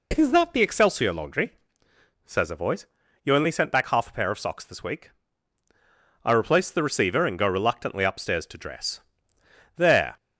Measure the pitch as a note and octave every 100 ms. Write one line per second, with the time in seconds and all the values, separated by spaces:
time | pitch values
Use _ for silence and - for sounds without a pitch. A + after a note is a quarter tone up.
0 | _ - D4 E4+ E4+ B3 G3+ - G#3 -
1 | A2 E2+ D2 - - _ _ _ _ _
2 | _ _ _ - E2 D#2+ F2+ F#3 - _
3 | _ _ C#3 C#3+ D#3+ D#3 D#3 - - B2
4 | - - F#2+ G#2 - - - F2+ F2 D#3
5 | - _ _ _ _ _ _ _ _ _
6 | _ _ - A#2 G#2 E3 - - D3+ -
7 | G2 A#2 E3 F2+ G2+ F#2 A2+ - - G2
8 | F#2+ - - E2+ - E2+ D#2 C2 - -
9 | _ _ _ _ _ _ _ - F3 A#2+
10 | C2 - _